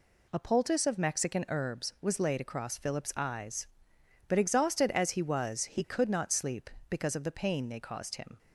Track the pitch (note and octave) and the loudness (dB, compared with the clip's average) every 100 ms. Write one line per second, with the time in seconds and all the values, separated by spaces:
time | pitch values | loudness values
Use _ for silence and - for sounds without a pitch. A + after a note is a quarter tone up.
0 | _ _ _ F3 - A#3 B3 D#4+ C#4+ G3+ | _ _ _ -6 4 4 4 2 2 2
1 | D#3 - E3+ F#3 - D3+ C3 A#2+ - - | 0 2 0 0 0 0 -2 -4 -8 -2
2 | F#3+ G3 E3+ C3 B2+ C#3 A#2+ - D3 C#3+ | -2 2 2 2 -2 -6 -6 -4 -2 -2
3 | - - C#3 A#2 G#2+ - - - - _ | -2 -4 -4 -4 -6 -8 -10 -18 -20 _
4 | _ _ - F3+ G3+ B3+ D#4+ - C#4 - | _ _ 2 4 6 4 4 4 2 4
5 | F3+ - D#3 C#3+ A#2+ A2+ - - F#3 - | 0 0 0 0 0 -2 -4 -4 -4 0
6 | B3 F3+ - - C#3+ A#2+ - - - E3+ | 2 0 0 0 0 -4 -8 -18 -6 -2
7 | D#3 D3 D3+ - G3+ D#3+ A#2+ A#2 - A#2 | -2 -2 -4 -2 -2 0 -2 -6 -8 -8
8 | - - - - _ | -8 -10 -12 -16 _